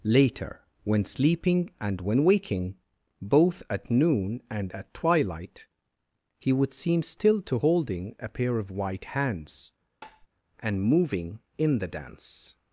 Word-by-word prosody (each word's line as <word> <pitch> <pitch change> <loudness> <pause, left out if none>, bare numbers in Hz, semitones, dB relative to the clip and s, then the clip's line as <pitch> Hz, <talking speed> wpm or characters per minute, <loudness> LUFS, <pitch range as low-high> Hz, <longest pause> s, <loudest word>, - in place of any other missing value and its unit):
Later, 125 +4 +3 0.2
when 105 -1 +2
sleeping 170 - +2
and 100 -3 -3
when 110 +9 +2
waking, 105 - +2 0.5
both 155 - +4
at 100 +1 -5
noon 120 - +2
and 100 -4 -5
at 95 0 -12
twilight, 100 - 0 0.7
he 135 - +1
would 135 0 +1
seem 170 +5 +2
still 215 +5 +3
to 130 -7 -2
holding 120 - 0
a 110 - -7
pair 125 +1 -1
of 100 -3 -5
white 95 -1 -5
hands, 120 - -4 0.9
and 100 -3 -2
moving 110 - +1 0.2
in 150 -5 +2
the 95 - -4
dance. 75 -5 -7
115 Hz, 130 wpm, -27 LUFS, 95-155 Hz, 0.9 s, both